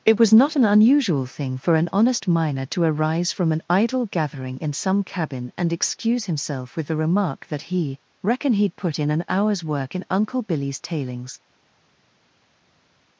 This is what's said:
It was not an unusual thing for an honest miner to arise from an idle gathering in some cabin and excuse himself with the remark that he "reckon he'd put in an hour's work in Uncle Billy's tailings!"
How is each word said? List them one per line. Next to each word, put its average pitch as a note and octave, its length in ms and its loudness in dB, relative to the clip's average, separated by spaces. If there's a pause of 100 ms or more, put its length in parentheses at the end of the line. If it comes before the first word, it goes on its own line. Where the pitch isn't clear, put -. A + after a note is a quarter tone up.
It A3 160 4
was G#3+ 140 6
not B3+ 240 6
an C4+ 80 4
unusual G#3+ 600 4
thing C3 320 -6
for E3 180 2
an E3 160 2
honest A#3 340 2
miner D#3 400 0
to E3+ 180 -2
arise D#3+ 480 0
from E3 200 0
an D#3+ 160 0
idle A3+ 380 2
gathering C3+ 520 -4
in D3+ 140 -4
some G3 320 -2
cabin C3 540 -6
and E3+ 160 0
excuse A3+ 500 -4
himself C#3 500 -6
with D3+ 140 -6
the D#3+ 80 -2
remark D#3+ 520 -2
that D3 140 -6
he D#3+ 360 -4 (240)
"reckon B3 320 0
he'd G3+ 220 0
put E3 220 -4
in D3 120 0
an D3+ 180 0
hour's G3+ 340 0
work D3 320 -4
in F3+ 160 -6
Uncle G#3+ 320 -2
Billy's C#3 380 -4
tailings!" B2+ 600 -8 (1800)